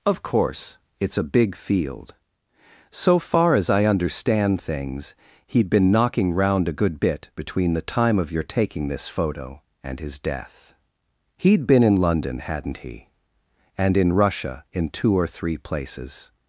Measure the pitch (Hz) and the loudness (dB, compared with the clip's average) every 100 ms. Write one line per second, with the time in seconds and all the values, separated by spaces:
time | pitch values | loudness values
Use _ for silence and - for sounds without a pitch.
0 | - - - 117 76 67 - - _ _ | -2 -2 -2 0 0 -4 -16 -18 _ _
1 | 98 - 78 123 110 90 - 98 69 57 | -2 -2 2 2 2 -2 -2 0 0 -8
2 | - _ _ _ _ _ _ _ _ - | -16 _ _ _ _ _ _ _ _ -2
3 | - 180 - 165 170 127 90 104 104 98 | 2 2 2 2 4 2 2 2 2 2
4 | 85 - - 110 101 95 - 73 69 67 | 0 -2 0 0 0 -2 -4 -6 -6 -8
5 | 71 - _ _ _ 123 95 104 95 110 | -10 -18 _ _ _ 0 2 4 4 4
6 | 120 - 92 87 98 98 85 78 101 76 | 2 0 0 2 2 2 -2 0 -2 0
7 | 98 73 - - - - 90 82 - - | -2 -2 -10 -12 -6 0 0 0 -2 0
8 | 117 104 80 82 76 - 107 80 71 69 | 2 2 0 -4 -4 -2 -2 -2 -4 -6
9 | - - 80 73 65 67 _ _ 67 67 | -6 -4 -4 -4 -12 -14 _ _ -12 -10
10 | 76 69 80 67 - - - _ _ _ | -10 -8 -6 -6 -12 -20 -20 _ _ _
11 | _ _ _ _ 185 208 127 131 113 98 | _ _ _ _ 2 2 4 6 6 6
12 | 87 82 69 64 - 76 - 65 64 58 | 4 0 -2 -8 -6 -6 -6 -8 -12 -16
13 | _ _ _ _ _ _ _ - 95 95 | _ _ _ _ _ _ _ -2 2 4
14 | 90 90 101 - 71 65 _ 92 80 - | 4 4 2 0 -10 -10 _ -6 -4 -2
15 | 117 95 85 - 85 78 - 78 67 - | 0 2 0 -4 -6 -6 -6 -6 -6 -10
16 | 65 - - _ | -12 -14 -20 _